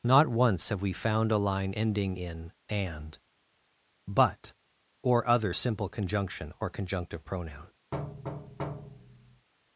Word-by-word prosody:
Not 135 +6 +8
once 115 -7 +3
have 105 -4 -2
we 100 -2 0
found 110 +1 +1
a 110 - +5
line 95 -1 0
ending 105 -3 0
in" 85 -2 -8 0.2
and,"" 85 -7 -4 0.9
but," - - +3 0.5
or 125 -1 +4
other 115 -6 +4
simple 105 -1 +1
Conjunction 100 -1 -3
or - - -1
Conjunctive 90 -4 -5
Pronoun. 85 -2 -7
100 Hz, 110 wpm, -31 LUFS, 90-110 Hz, 0.9 s, Not